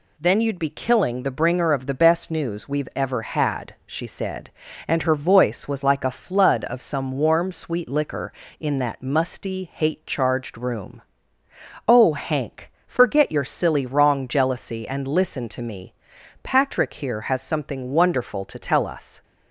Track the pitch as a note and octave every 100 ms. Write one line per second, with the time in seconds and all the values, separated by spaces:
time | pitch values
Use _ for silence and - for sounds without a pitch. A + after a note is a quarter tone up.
0 | _ _ D#3+ G3+ A3+ F3+ D#3 - - A#3+
1 | C#3 B2 C3 C3+ E3 F3+ E3+ C#3 C3 C3
2 | E3 E3+ - D#3+ C3+ G#2 - C#3+ C3 -
3 | C3+ B2 A2 D#3 B2 F#2+ - - _ -
4 | A#2+ - G#2 D2 - _ - - - E3
5 | E3 D3+ D3+ F#3+ A#2+ - - C#3+ C#3 C#3
6 | C3 - - F#3+ F#3 A#2+ - B2 - C#3
7 | C3+ C3 D#3 D#3+ F#3 - - E3+ - C#3+
8 | D3+ G2 F#2 - - - D3 C#3 A#2+ -
9 | C3 D3+ E3 - F#3+ F#3 F#3 - D#3+ -
10 | - - B2+ C3 - - B2 A#2 F2+ A2+
11 | _ _ _ _ _ - - - - A#3+
12 | G3+ D3 - D3 A#2 - - _ _ -
13 | A#3+ D4 C#4 D3+ C3+ - F3 D3+ B2+ C3+
14 | D3 C#3 B2+ C#3 C3 B2 - A2+ A2 C#3
15 | C3+ D#3+ F#3 C#3 A#2 - A#2 G2 F#2+ _
16 | _ - - - - C4 C#4 - C#3 -
17 | C3+ G#2+ - C3 - D#3 C#3+ C3+ B2 C#3+
18 | F3+ C#3+ - G2+ G2 - - D3+ G#2 -
19 | - - _ _ _